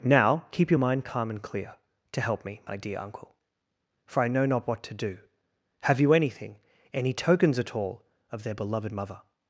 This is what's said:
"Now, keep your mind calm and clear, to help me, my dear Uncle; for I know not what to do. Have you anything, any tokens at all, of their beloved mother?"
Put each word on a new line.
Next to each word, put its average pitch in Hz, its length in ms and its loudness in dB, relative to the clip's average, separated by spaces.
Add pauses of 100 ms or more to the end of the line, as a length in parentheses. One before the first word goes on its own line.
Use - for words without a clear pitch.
"Now, 127 460 4
keep 175 220 2
your 156 80 4
mind 131 260 0
calm 113 260 -4
and 107 120 -8
clear, - 340 -10 (380)
to 131 80 -2
help 113 260 -4
me, 104 220 -12
my 101 100 -10
dear 98 220 -8
Uncle; - 360 -14 (680)
for - 160 0
I 120 60 2
know 131 180 2
not 131 220 0
what 113 160 -4
to - 100 -14
do. 101 240 -6 (640)
Have 135 180 2
you 143 140 6
anything, 110 440 -2 (360)
any 131 200 -2
tokens 165 440 4
at - 160 -4
all, 101 300 -4 (280)
of 107 120 -10
their 113 100 -4
beloved 107 400 -4
mother?" 98 300 -8 (280)